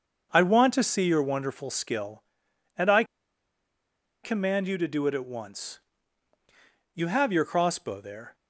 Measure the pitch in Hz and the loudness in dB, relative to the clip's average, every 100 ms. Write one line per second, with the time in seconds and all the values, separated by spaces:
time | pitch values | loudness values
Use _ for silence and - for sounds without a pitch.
0 | _ _ _ 170 180 220 262 262 - - | _ _ _ 4 6 6 6 4 -2 0
1 | 180 160 139 139 135 - 135 - - 113 | 2 2 0 -2 -4 -8 -10 -10 -4 -4
2 | 101 107 _ _ _ _ _ - 185 202 | -4 -12 _ _ _ _ _ -2 2 4
3 | 233 _ _ _ _ _ _ _ _ _ | 2 _ _ _ _ _ _ _ _ _
4 | _ _ - 220 190 196 190 190 165 147 | _ _ -6 -2 0 0 -2 -2 -2 0
5 | 143 135 127 120 101 101 - - _ _ | -2 -2 -6 -10 -10 -14 -16 -18 _ _
6 | _ _ _ _ _ _ _ _ _ - | _ _ _ _ _ _ _ _ _ -6
7 | 170 202 277 170 147 175 175 170 - 98 | -2 0 2 2 2 2 0 -2 -8 -10
8 | 101 104 117 _ | -10 -14 -16 _